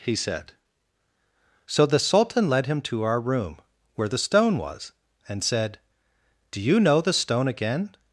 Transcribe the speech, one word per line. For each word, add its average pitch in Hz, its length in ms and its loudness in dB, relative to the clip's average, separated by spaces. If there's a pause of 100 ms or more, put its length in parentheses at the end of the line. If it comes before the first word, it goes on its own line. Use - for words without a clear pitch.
he 117 120 -2
said. 85 380 -6 (1120)
So - 180 4
the 143 140 2
sultan 226 500 2
led 127 180 2
him 147 160 -2
to 110 200 -4
our 113 180 0
room, 117 380 -4 (360)
where 110 140 -2
the 131 100 -2
stone 208 380 2
was, 78 360 -8 (340)
and 101 180 -6
said: 110 340 -2 (720)
'Do 101 100 -8
you 160 200 2
know 160 200 4
the 180 120 -2
stone 131 360 0
again? 127 460 -4 (180)